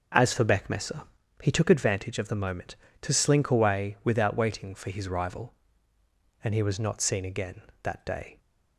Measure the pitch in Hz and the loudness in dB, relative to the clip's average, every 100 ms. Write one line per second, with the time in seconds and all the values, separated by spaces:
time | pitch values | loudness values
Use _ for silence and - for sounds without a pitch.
0 | _ - 127 - 107 98 - 101 - 151 | _ 4 4 4 2 2 0 -8 -8 -12
1 | - _ _ _ - - 160 160 117 98 | -16 _ _ _ 0 2 4 4 4 0
2 | - 117 107 107 95 90 - - - _ | -4 -8 -6 -4 -4 -6 -10 -20 -20 _
3 | - 139 - 147 139 123 107 98 101 101 | -2 0 4 4 4 4 4 2 -2 -4
4 | 120 113 104 107 113 - 98 95 98 95 | -2 2 2 2 -2 -2 -12 -10 -10 -8
5 | 95 90 90 - 117 _ _ _ _ _ | -6 -4 -4 -8 -14 _ _ _ _ _
6 | _ _ _ _ 113 110 104 98 107 - | _ _ _ _ -2 0 0 0 -4 -2
7 | - 101 92 95 92 92 - _ - - | -2 -2 -4 -6 -8 -10 -20 _ -8 -8
8 | - - - - _ _ _ | -8 -8 -10 -20 _ _ _